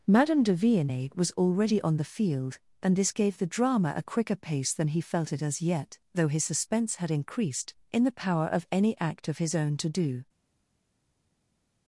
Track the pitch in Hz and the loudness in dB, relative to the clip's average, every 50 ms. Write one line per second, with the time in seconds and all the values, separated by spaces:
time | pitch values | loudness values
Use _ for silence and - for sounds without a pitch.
0 | _ - 196 226 285 311 320 294 240 208 185 165 208 240 240 180 147 139 127 127 | _ 6 6 6 6 6 4 4 4 4 2 4 4 4 4 4 2 0 -2 -4
1 | 127 135 - 175 180 - - - 180 180 175 190 214 208 214 202 175 160 156 151 | -6 -6 -2 -2 -2 -2 0 0 2 2 2 2 2 2 2 0 2 0 0 0
2 | 151 - - - 220 185 143 131 131 131 - - _ _ _ _ - 190 185 185 | -2 -6 -4 -2 0 0 0 -2 -4 -6 -8 -12 _ _ _ _ 0 2 2 2
3 | 196 - - - 208 202 190 - 196 165 - 220 240 262 262 226 175 147 - - | 2 0 0 0 0 0 0 -2 -6 -4 0 0 0 2 2 2 2 0 0 -4
4 | 151 - - 233 220 - 202 - - 160 151 135 131 - - - - 151 151 170 | -8 -4 -2 -2 0 0 -4 -6 -4 -4 -4 -2 -2 -2 -2 0 -2 0 0 -2
5 | 156 - - 175 156 - 156 139 151 147 139 - 165 170 175 151 - _ - _ | -2 -2 -2 -2 -2 -2 -4 -4 -4 -4 -4 -2 -2 -2 -2 -2 -4 _ -16 _
6 | _ _ - 175 165 147 143 160 - - 160 - - - 220 226 233 220 - - | _ _ -2 0 0 0 0 -2 -2 -2 -2 -4 -2 -2 -2 -2 -2 -2 -4 -6
7 | 180 160 160 147 139 - - 254 226 151 123 - - - - _ - _ - 233 | -2 -2 -2 -2 -4 -4 -4 -4 -2 -2 -4 -6 -10 -10 -16 _ -14 _ 0 2
8 | 247 269 - - - 190 175 160 156 - - 180 170 _ - 190 202 220 - - | 2 2 0 -2 -2 0 0 0 0 0 -2 -4 -2 _ 0 2 2 2 0 0
9 | 170 156 156 - - - 147 - 170 156 175 165 151 147 147 143 - 165 156 190 | -4 -4 -4 -4 -6 -6 -4 -2 -2 -2 0 0 0 0 -2 -2 -4 -4 -2 0
10 | 170 143 127 123 131 _ _ _ _ _ _ _ _ _ _ _ _ _ _ _ | -2 -2 -2 -6 -10 _ _ _ _ _ _ _ _ _ _ _ _ _ _ _
11 | _ _ _ _ _ _ _ _ _ _ _ _ _ _ _ _ _ _ _ | _ _ _ _ _ _ _ _ _ _ _ _ _ _ _ _ _ _ _